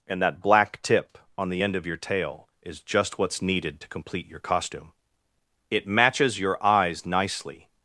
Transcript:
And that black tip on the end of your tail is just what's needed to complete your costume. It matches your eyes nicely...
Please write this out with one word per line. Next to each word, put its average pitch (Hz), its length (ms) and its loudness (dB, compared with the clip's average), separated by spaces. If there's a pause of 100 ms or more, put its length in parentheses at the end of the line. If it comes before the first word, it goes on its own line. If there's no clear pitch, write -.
And 92 140 -2
that 80 200 0
black 104 400 4
tip - 360 0 (200)
on 95 120 -4
the 90 140 -2
end 98 140 0
of 87 100 -4
your 82 100 -4
tail 82 520 -6 (140)
is 82 180 -14
just - 380 0
what's - 240 -2
needed 87 400 -2
to - 80 -18
complete 85 400 -10
your - 120 -18
costume. 82 520 -4 (800)
It 104 180 0
matches 120 520 2
your 95 240 -2
eyes 95 420 2
nicely... 90 640 -4 (140)